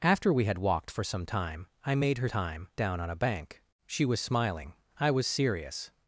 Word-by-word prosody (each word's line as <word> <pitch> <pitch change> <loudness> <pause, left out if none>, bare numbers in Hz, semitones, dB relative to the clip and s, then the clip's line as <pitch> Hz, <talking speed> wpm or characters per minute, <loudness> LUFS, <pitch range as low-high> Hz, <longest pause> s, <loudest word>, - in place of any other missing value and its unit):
After 190 +2 +6
we 125 -5 +4
had 105 -2 +1
walked 95 -3 +1
for - - -3
some 85 - -4
time, 90 -4 -4 0.2
I 140 - +2
made 140 0 +3
her 125 0 0
time 90 -5 -4
down 95 -6 0
on 85 - -5
a 85 - -5
bank; - - -2 0.2
she 150 - +1
was 120 -5 +1
smiling. 110 - -1 0.3
I 150 +1 +4
was 130 -3 +3
serious. 120 - 0
110 Hz, 205 wpm, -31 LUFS, 90-130 Hz, 0.3 s, After